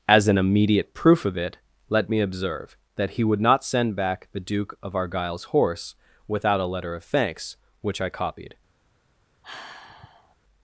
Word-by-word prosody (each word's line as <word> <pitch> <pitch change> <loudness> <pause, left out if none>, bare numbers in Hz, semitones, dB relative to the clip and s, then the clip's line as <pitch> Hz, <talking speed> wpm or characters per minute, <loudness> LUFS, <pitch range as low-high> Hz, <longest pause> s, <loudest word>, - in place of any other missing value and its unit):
As 105 0 +8
an 100 -2 +6
immediate 105 +2 +3
proof 165 -4 +6
of 95 -2 -2
it, 90 +2 -4 0.3
let 110 -2 +2
me 110 -1 +1
observe, 95 -2 -4 0.2
that 100 -2 -2
he 120 - -1
would 105 -1 +2
not 125 +4 +5
send 120 -4 0
back 95 -1 -3
the 100 - -7
Duke 100 +2 -5
of 100 0 -10
Argyle's 90 -2 -4
horse 85 0 0 0.3
without 105 -1 +1
a 95 - -1
letter 90 -2 -6
of 85 - -13
thanks, - - -2 0.3
which - - -4
I - - -1
copied. - - -7
100 Hz, 160 wpm, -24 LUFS, 95-105 Hz, 0.3 s, As